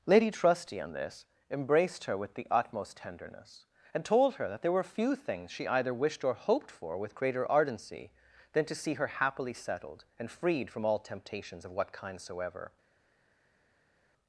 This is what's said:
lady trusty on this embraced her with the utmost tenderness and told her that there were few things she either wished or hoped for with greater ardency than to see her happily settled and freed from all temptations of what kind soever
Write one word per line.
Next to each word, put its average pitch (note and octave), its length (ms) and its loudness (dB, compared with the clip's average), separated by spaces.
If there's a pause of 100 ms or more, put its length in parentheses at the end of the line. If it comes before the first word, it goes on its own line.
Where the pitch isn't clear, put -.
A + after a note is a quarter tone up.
lady G#3+ 240 8
trusty E3+ 500 2
on D#2+ 120 -6
this C#2+ 340 -6 (240)
embraced C#3+ 540 2
her G2+ 120 -2
with G2+ 160 -6
the - 160 -8
utmost A2 480 0
tenderness - 680 -14 (260)
and E3 100 -2
told B3 320 4
her F#2 140 -2
that G2+ 140 -6
there F3 80 2
were F#3 120 2
few A#3+ 320 0
things F2+ 360 -6
she - 160 -6
either B2+ 260 2
wished C#3 300 0
or C3 100 2
hoped - 380 0
for E2 260 -6
with G#2 160 -6
greater B2+ 320 0
ardency C3 640 0 (420)
than D#3 120 4
to D#3+ 80 -6
see D3+ 220 -2
her - 260 -2
happily C3+ 320 0
settled - 520 -6 (120)
and A#2 140 -8
freed D#3 400 0
from A2 160 -6
all G#2+ 140 2
temptations G2 640 -10
of F2+ 80 -12
what F#2+ 180 -2
kind F#2 300 -10
soever F2+ 500 -8 (1600)